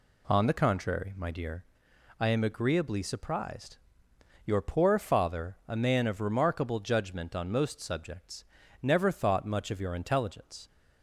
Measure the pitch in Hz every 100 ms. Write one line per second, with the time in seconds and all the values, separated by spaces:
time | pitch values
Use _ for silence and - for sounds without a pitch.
0 | _ _ - 101 113 - 131 92 - 87
1 | 95 95 85 85 82 82 - _ _ _
2 | - - 113 113 110 - 120 170 139 101
3 | 95 - - 160 - - - - _ _
4 | _ _ _ - - 104 - - 185 208
5 | - 120 87 85 85 - - 113 123 127
6 | 117 95 104 113 165 - 123 113 98 113
7 | 95 92 82 90 87 117 147 - - 85
8 | - 85 _ - - - - - 127 170
9 | 190 - 107 95 104 104 - 98 92 87
10 | - 135 107 - - - - _ _ _